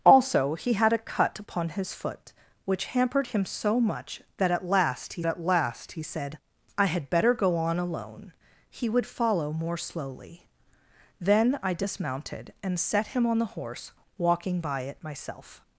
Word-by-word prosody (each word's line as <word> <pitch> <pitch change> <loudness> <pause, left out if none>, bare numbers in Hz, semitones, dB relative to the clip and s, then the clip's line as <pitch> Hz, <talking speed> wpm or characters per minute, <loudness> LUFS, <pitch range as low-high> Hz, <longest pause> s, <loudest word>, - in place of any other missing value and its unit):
Also 250 - +8
he 240 +8 0
had 220 +1 +5
a - - +5
cut 225 - 0
upon 175 -5 -4
his 190 +2 -4
foot - - -8 0.3
which 190 0 -1
hampered 255 +1 +2
him 200 -3 0
so 215 +5 0
much 230 -3 -1 0.2
that 185 -2 +3
at 175 +1 0
last 180 -9 +2
he 170 - -6
at 165 +1 -1
last 165 -9 +1
he 160 - -7
said 145 -1 -6 0.4
I 200 - +6
had 170 -6 -2
better 230 +9 +5
go 190 -7 +2
on 165 +1 0
alone; 175 -1 -6 0.4
he 240 - -3
would 245 +2 +2
follow 200 -11 0
more 165 +2 -2
slowly. 170 -1 -8 0.7
Then 220 +9 +4
I 190 -2 0
dismounted 155 -7 -5
and 180 -2 -1
set 205 +3 +2
him 250 -3 +1
on 230 -1 +2
the 230 -2 -1
horse, - - -8 0.2
walking 175 0 +1
by 140 -4 -2
it 140 +6 -9
myself. 150 -2 -10
180 Hz, 170 wpm, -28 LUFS, 165-220 Hz, 0.7 s, Also